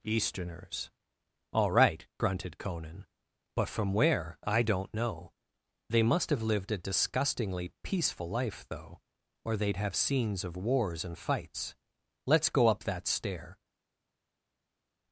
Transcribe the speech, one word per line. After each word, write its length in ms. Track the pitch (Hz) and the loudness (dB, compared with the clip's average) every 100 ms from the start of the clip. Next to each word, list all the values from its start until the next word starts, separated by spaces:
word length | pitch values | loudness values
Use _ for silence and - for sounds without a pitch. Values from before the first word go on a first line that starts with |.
"Easterners, 840 | 113 110 - - 87 85 92 - - _ _ _ _ _ _ | 0 0 0 -4 -8 -8 -10 -10 -12 _ _ _ _ _ _
all 200 | 113 101 | 2 4
right," 360 | 110 127 80 - _ | 6 4 4 -14 _
grunted 400 | 101 95 87 - | 0 0 -4 -6
Conan, 480 | 98 85 80 85 - _ _ _ _ | -6 -6 -8 -12 -16 _ _ _ _
"but 140 | - 104 | -2 -2
from 240 | - 101 | 0 0
where 460 | 98 151 113 78 - | 4 4 2 -4 -8
I 180 | - 110 | 0 0
don't 320 | 110 95 95 | 2 0 0
know. 380 | 107 117 87 87 _ _ _ _ _ _ | -2 -2 -4 -12 _ _ _ _ _ _
They 140 | 117 | 4
must 260 | 113 170 - | 4 4 2
have 220 | 127 110 | 0 2
lived 180 | 107 95 | 0 0
a 80 | 101 | -4
disgustingly 960 | 98 - - 127 139 - 104 92 90 _ | -2 -2 -2 0 -2 -2 -2 -2 -4 _
peaceful 480 | - 185 - - 85 | -2 0 0 -4 -4
life, 340 | 107 123 - - | -2 -2 -6 -10
though, 320 | 76 80 85 _ _ _ _ | -10 -10 -18 _ _ _ _
or 120 | 113 107 | -4 0
they'd 200 | 104 98 | 0 0
have 200 | 101 - | 0 0
scenes 480 | - 139 113 95 | 0 2 2 0
of 120 | 90 85 | -4 -4
wars 480 | 101 131 98 82 | 0 2 0 -2
and 140 | 90 85 | -6 -6
fights. 560 | - 131 76 - - - _ _ _ _ - | -2 -2 -4 -12 -12 -14 _ _ _ _ 2
Let's 240 | 156 - | 2 4
go 180 | 139 113 | 4 4
up 160 | 104 | 4
that 240 | - 90 - | -2 -4 -4
stair." 500 | - 104 85 87 - _ _ _ _ _ _ _ _ _ _ _ _ _ _ _ | -4 -4 -6 -10 -18 _ _ _ _ _ _ _ _ _ _ _ _ _ _ _